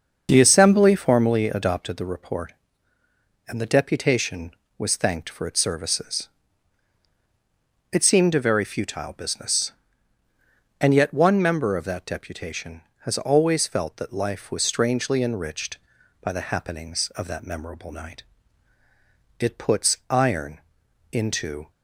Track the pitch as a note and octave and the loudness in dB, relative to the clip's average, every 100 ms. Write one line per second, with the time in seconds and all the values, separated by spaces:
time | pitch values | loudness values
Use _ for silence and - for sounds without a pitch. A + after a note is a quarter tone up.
0 | _ _ - C3 B2+ - G3 G3+ G3+ G3 | _ _ 4 6 8 8 8 8 4 4
1 | - A#2+ A#2 A2+ G#2+ G2+ F#2+ F2+ - F2 | 2 4 4 0 0 0 -2 -2 -6 -8
2 | F#2 F2 - E2+ E2+ _ _ _ _ _ | -8 -8 -8 -8 -8 _ _ _ _ _
3 | _ _ _ _ - A2+ A2+ C#3 - C#3+ | _ _ _ _ -12 -8 2 2 2 -2
4 | D3 A#2+ - F2+ E2+ _ _ _ G#2 - | 0 0 -2 -8 -12 _ _ _ -4 0
5 | G#2+ E2 - - E2+ - G#2 E2 - - | 0 -2 -10 -10 -6 -4 -4 -4 -6 -6
6 | - - - _ _ _ _ _ _ _ | -6 -10 -10 _ _ _ _ _ _ _
7 | _ _ _ _ _ _ _ _ _ E3+ | _ _ _ _ _ _ _ _ _ 2
8 | - G3 F3+ D#3+ A#2+ G#2+ G2 - G2 - | 4 6 4 2 2 2 0 -4 -6 -8
9 | D2 - E2 - - - - _ _ _ | -12 -10 -8 -8 -4 -4 -4 _ _ _
10 | _ _ _ _ _ _ _ _ C#3 C#3 | _ _ _ _ _ _ _ _ 4 4
11 | D3 C#3 F3 G3+ F3 E3 A#2 F#2 E2+ F2+ | 2 2 4 4 0 0 -2 -2 -4 -8
12 | - - - F2 F2 - E2 D#2+ _ _ | -8 -10 -10 -12 -10 -10 -12 -18 _ _
13 | - A2+ - D3 D#3+ D#3+ - G2 D#2+ - | -6 -6 2 4 4 0 -2 -4 -6 -8
14 | - F#2+ G2+ G2 - F2 - - A#2 B2 | -8 -4 -4 -6 -10 -4 -4 0 0 0
15 | - C3+ A#2+ A2 D#2 - - - _ _ | 0 -2 0 -4 -6 -8 -10 -12 _ _
16 | _ _ G2 F2+ - G#2 - D#2+ D#2+ E2+ | _ _ -6 -6 -4 -6 -6 -12 -10 -8
17 | - - F2 D#2+ F2 E2 D#2+ F2 E2+ D2+ | -6 -8 -8 -10 -8 -10 -10 -14 -14 -14
18 | D#2 - _ _ _ _ _ _ _ _ | -14 -18 _ _ _ _ _ _ _ _
19 | _ _ _ _ A#2 - - G#2 - - | _ _ _ _ -4 -2 -2 0 0 -4
20 | _ B2+ C3 E2+ C#2+ D2+ _ _ _ _ | _ 2 2 0 -8 -14 _ _ _ _
21 | _ A#2+ A2 - E2 D2 D2+ _ | _ -4 -4 -4 -8 -10 -14 _